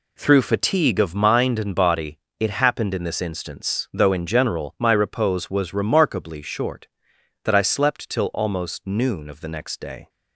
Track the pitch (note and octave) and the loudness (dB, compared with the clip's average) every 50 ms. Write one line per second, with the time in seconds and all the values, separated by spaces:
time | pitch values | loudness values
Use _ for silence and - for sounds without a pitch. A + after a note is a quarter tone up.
0 | _ _ _ - - - D3 C#3 A#2+ - A#2 G#2+ - - - F#3 E3 C3 G2 F#2 | _ _ _ -4 4 6 6 6 6 4 0 0 0 -2 0 2 2 2 2 2
1 | G#2 E2+ F2 G2+ G#2+ G#2+ A2+ A#2+ B2+ C3 A#2+ A2 G#2 G2+ F2+ G2 F#2 F2 E2+ E2 | 0 0 0 2 4 4 4 4 2 2 0 -2 -2 -2 0 2 2 2 2 0
2 | D#2+ D2+ D2 _ _ _ _ _ A2 G#2 G2 - C3 B2 - - A2 G2+ F#2 F2 | -4 -8 -10 _ _ _ _ _ -2 -2 0 2 2 2 2 2 -2 -2 -2 -2
3 | F2 E2+ - - F#2 E2+ E2 - - - C#2+ - - - - - - _ - G2 | -4 -4 -4 -4 -6 -6 -6 -8 -10 -12 -12 -8 -8 -6 -6 -6 -8 _ 0 2
4 | G#2+ G2 F#2+ F2+ E2+ D#2+ G2+ A#2+ C3 A#2 F2+ D#2+ D2+ C#2+ _ _ A#2+ A#2 A2+ G#2 | 4 4 4 2 -2 0 2 2 2 2 0 -2 -4 -6 _ _ 2 2 4 2
5 | G#2 G2+ - - A2 G2+ F#2 F2+ - - F#2+ G2 F#2+ F2 - G2+ G2+ G#2+ C3 D#3+ | 2 -2 -2 -2 0 0 0 -2 -4 -2 -2 -2 -2 -2 -2 -2 0 2 4 4
6 | D#3 - - F#2+ D#2+ E2 D#2 D2+ D2 - - - C3 F#2 C#2 - - _ _ _ | 4 2 0 -8 -8 -8 -12 -10 -10 -10 -8 -6 -6 -6 -6 -10 -18 _ _ _
7 | _ _ _ _ _ _ _ _ _ - G2+ G2+ G2 - - - C#3+ D3 - - | _ _ _ _ _ _ _ _ _ 2 2 2 2 2 0 0 0 0 0 -4
8 | - _ - A#2 G#2 - - - G#2+ G#2+ G2 F#2 F2+ E2+ - - _ G2 G2 G#2+ | -14 _ -4 -2 -2 -2 -2 -2 -2 0 0 -2 -4 -4 -8 -10 _ -4 -2 0
9 | B2+ C3+ G#2 D#2+ D2+ D2 D2 - E2+ D#2+ D#2+ D#2 D2+ - - - D2+ C#2+ C2+ A1 | 0 0 -2 -4 -6 -10 -12 -10 -8 -6 -6 -8 -8 -10 -10 -10 -10 -10 -10 -12
10 | - _ _ _ _ _ _ | -14 _ _ _ _ _ _